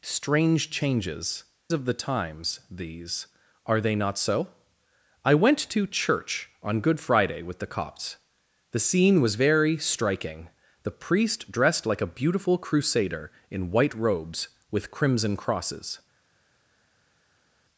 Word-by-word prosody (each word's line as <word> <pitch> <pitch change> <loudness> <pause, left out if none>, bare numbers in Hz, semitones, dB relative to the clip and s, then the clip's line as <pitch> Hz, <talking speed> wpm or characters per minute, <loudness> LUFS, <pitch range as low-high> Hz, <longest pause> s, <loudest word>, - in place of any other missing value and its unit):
Strange 160 +1 +1
changes 135 - -2 0.3
of 145 -6 -1
the 125 -1 0
times, 85 - -4
these, 85 -1 -8 0.4
are 110 -1 +2
they 110 -1 +1
not 100 -1 -1
so? - - 0 0.8
I 140 +2 +7
went 265 - +6
to 205 -3 0
Church - - -1
on 105 +1 -1
Good 160 +3 +2
Friday 100 - +2
with 90 +1 -11
the - - -6
Copts. - - -7 0.5
The 120 - -2
scene 185 - +5
was 115 -5 +2
very 155 +5 +4
striking, 95 - -2 0.3
the - - -4
priest 215 +5 -1
dressed - - +3
like - - -1
a 85 - -4
beautiful 180 +6 +1
Crusader 150 - -1 0.2
in 90 -3 -6
white 120 +4 +3
robes 80 -8 -2 0.2
with - - -4
crimson 115 -8 +1
crosses. - - -4
120 Hz, 130 wpm, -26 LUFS, 95-160 Hz, 0.8 s, I